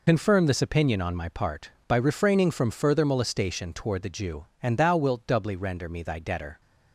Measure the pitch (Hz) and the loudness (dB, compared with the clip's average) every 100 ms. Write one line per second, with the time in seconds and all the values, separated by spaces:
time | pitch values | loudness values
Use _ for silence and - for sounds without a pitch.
0 | - 165 - 202 160 123 - 151 147 101 | 4 4 4 4 4 2 2 2 2 0
1 | 87 87 85 - 95 76 - _ _ 123 | -2 -4 -6 -4 -6 -6 -14 _ _ 2
2 | 131 - 208 196 180 - 123 - 147 147 | 2 2 2 4 2 2 -2 0 0 2
3 | 147 131 113 - 95 - 90 - 113 95 | 2 0 -2 -2 -2 -4 -10 -8 -6 -4
4 | 95 85 95 76 - _ 123 117 165 175 | -6 -6 -6 -6 -12 _ -2 2 2 2
5 | 139 120 - 120 104 92 98 90 85 85 | 0 -2 -2 -2 -2 -4 -4 -6 -8 -8
6 | 82 82 82 85 73 - _ _ _ | -6 -8 -6 -6 -6 -14 _ _ _